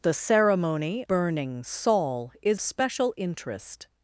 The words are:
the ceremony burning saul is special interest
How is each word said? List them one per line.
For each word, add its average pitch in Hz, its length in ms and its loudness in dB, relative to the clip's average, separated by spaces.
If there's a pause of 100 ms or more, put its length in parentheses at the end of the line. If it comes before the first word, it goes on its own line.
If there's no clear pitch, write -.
the 165 120 2
ceremony 185 920 2
burning 156 560 0
saul 135 720 0 (100)
is 208 180 2
special - 560 -2
interest - 720 -8 (160)